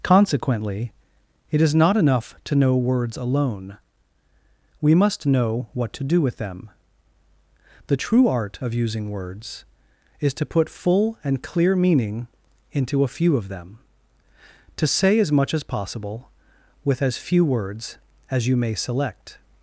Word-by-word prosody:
Consequently, 120 Hz, -, +2 dB, 0.6 s
it 150 Hz, -, +2 dB
is 155 Hz, -1 st, +4 dB
not 165 Hz, +6 st, +5 dB
enough 135 Hz, -, +2 dB
to 145 Hz, -, -3 dB
know 130 Hz, -2 st, +4 dB
words 125 Hz, -2 st, -1 dB
alone, 120 Hz, -7 st, -3 dB, 1.0 s
we 150 Hz, +1 st, +5 dB
must 190 Hz, -4 st, +2 dB
know 120 Hz, -3 st, +1 dB
what 120 Hz, -2 st, -4 dB
to 140 Hz, -, -6 dB
do 170 Hz, +5 st, +3 dB
with 130 Hz, -5 st, -1 dB
them. 100 Hz, -1 st, -9 dB, 1.2 s
The 140 Hz, -, +2 dB
true 240 Hz, -, +4 dB
art 110 Hz, -5 st, -3 dB
of 120 Hz, -3 st, -4 dB
using 110 Hz, -3 st, -2 dB
words 100 Hz, +1 st, -9 dB, 0.6 s
is 140 Hz, -2 st, 0 dB
to 150 Hz, +1 st, -3 dB
put 160 Hz, -1 st, +1 dB
full 205 Hz, +8 st, +1 dB
and 135 Hz, -2 st, -2 dB
clear 180 Hz, +2 st, +2 dB
meaning 125 Hz, -, +1 dB, 0.5 s
into 140 Hz, 0 st, 0 dB
a -, -, 0 dB
few 165 Hz, +4 st, +1 dB
of 100 Hz, -6 st, -5 dB
them; 95 Hz, +2 st, -12 dB, 1.0 s
to 155 Hz, -, +1 dB
say 195 Hz, +8 st, +4 dB
as 170 Hz, -8 st, +1 dB
much 140 Hz, +1 st, +2 dB
as 155 Hz, -, 0 dB
possible 105 Hz, +1 st, -7 dB, 0.6 s
with 140 Hz, -1 st, 0 dB
as 130 Hz, -3 st, 0 dB
few 175 Hz, -1 st, +2 dB
words 110 Hz, -, -4 dB, 0.3 s
as 125 Hz, -2 st, 0 dB
you 130 Hz, -, +3 dB
may 120 Hz, -2 st, 0 dB
select. 125 Hz, +2 st, -4 dB
130 Hz, 150 wpm, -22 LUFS, 115-155 Hz, 1.2 s, not